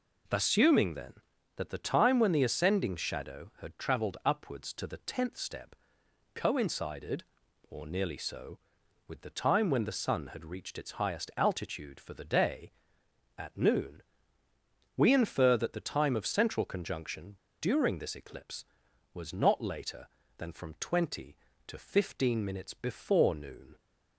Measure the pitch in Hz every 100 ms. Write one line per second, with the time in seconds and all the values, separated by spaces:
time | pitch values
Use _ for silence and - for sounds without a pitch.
0 | _ _ _ 101 - - 302 269 95 71
1 | 64 - _ _ _ - 92 95 - 139
2 | 233 262 214 156 123 - 180 208 110 85
3 | - 80 71 69 87 - 85 - - 127
4 | 107 90 135 151 - 139 - - 85 82
5 | - - 247 - - 65 62 - _ _
6 | _ _ _ - - 190 208 - 76 73
7 | 80 147 _ _ _ _ _ 76 76 90
8 | 95 71 - 65 65 87 _ _ _ _
9 | - - - - 131 190 202 131 101 -
10 | - 101 69 82 78 92 - - - -
11 | 101 85 - - 139 180 - - 71 69
12 | - 76 76 156 127 65 - _ _ _
13 | _ _ _ - 80 - 147 233 71 76
14 | _ _ _ _ _ _ _ _ _ -
15 | 151 269 233 - 127 120 - 107 - 143
16 | 147 117 - - 156 - 98 92 85 82
17 | 80 - 90 98 _ _ 165 294 208 85
18 | 73 71 - 65 - - - _ _ _
19 | _ 90 82 98 156 - 110 80 - 62
20 | - _ _ - 85 - 82 76 - 175
21 | 165 - 65 - _ _ - - - 101
22 | - - 127 117 101 95 - - 85 -
23 | - 196 117 78 71 64 67 - _ _
24 | _